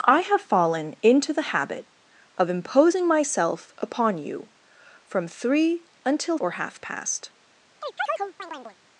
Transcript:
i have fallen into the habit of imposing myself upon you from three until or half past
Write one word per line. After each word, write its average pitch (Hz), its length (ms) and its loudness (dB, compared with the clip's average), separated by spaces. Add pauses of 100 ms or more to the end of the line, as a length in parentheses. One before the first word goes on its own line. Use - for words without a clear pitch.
i 277 160 6
have 392 200 0
fallen 165 600 0
into 277 320 4
the 302 180 -4
habit - 360 -4 (500)
of 180 100 2
imposing 302 580 4
myself 285 720 0
upon 220 400 -2
you 143 300 -10 (560)
from 175 240 -4
three 320 560 0 (220)
until 302 320 -2
or 175 140 -2
half - 280 -10
past - 540 -10 (1700)